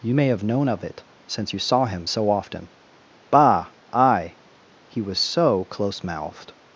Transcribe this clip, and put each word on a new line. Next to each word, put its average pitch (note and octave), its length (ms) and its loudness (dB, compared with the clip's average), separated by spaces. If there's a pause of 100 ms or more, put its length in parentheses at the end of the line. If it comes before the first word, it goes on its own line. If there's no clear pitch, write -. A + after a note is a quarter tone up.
You A#2+ 140 -2
may C#3+ 120 2
have A2 160 0
known B2 240 0
of G#2+ 160 -4
it, - 200 -12 (240)
since - 260 -6
you G2 60 -6
saw B2+ 260 2
him F2+ 220 -6
so G#2 240 -2
often."" F#2+ 400 -4 (640)
Bah B2 360 6 (240)
I A2 460 2 (500)
He - 140 -8
was F#2+ 180 -6
so A#2 460 0
close - 380 -6
mouthed. E2 500 -10 (220)